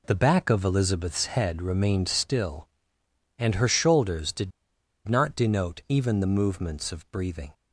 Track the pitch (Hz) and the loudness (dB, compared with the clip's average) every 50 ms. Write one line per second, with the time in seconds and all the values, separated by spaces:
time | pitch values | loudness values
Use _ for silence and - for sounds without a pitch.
0 | _ - 107 90 123 135 175 185 - - 117 101 92 95 92 98 98 90 95 87 | _ -2 0 2 4 4 4 2 2 2 0 2 2 2 2 2 2 2 0 -2
1 | 90 87 - - - - - 127 107 87 82 82 87 90 92 95 101 101 101 95 | -2 -6 -4 -4 -6 -2 -2 -2 -2 -2 -4 -4 -4 -2 0 2 2 2 2 2
2 | 92 - - - - - 143 123 104 85 76 78 - _ _ _ _ _ _ _ | 0 0 -2 -4 -2 -2 -2 -2 -2 -4 -6 -10 -16 _ _ _ _ _ _ _
3 | _ _ _ _ _ _ _ - 120 113 95 95 127 117 - - - 165 165 151 | _ _ _ _ _ _ _ -2 0 0 2 2 2 2 2 2 4 4 4 4
4 | 117 95 85 82 76 - - - 104 92 - _ _ _ _ _ _ _ _ _ | 2 0 -4 -4 -6 -8 -6 -6 -8 -8 -8 _ _ _ _ _ _ _ _ _
5 | _ 107 113 127 147 147 - - 123 110 107 98 92 85 85 - _ _ 139 139 | _ 0 2 2 2 0 0 0 2 2 2 0 0 -2 -6 -12 _ _ 0 0
6 | 123 123 107 101 98 95 98 101 101 101 92 - 92 82 78 73 - - 90 82 | 2 2 0 2 2 2 2 2 2 0 0 -2 -6 -6 -6 -6 -8 -10 -10 -10
7 | - _ - 92 92 92 85 82 71 71 - _ _ _ | -14 _ -8 -6 -6 -4 -6 -8 -12 -14 -16 _ _ _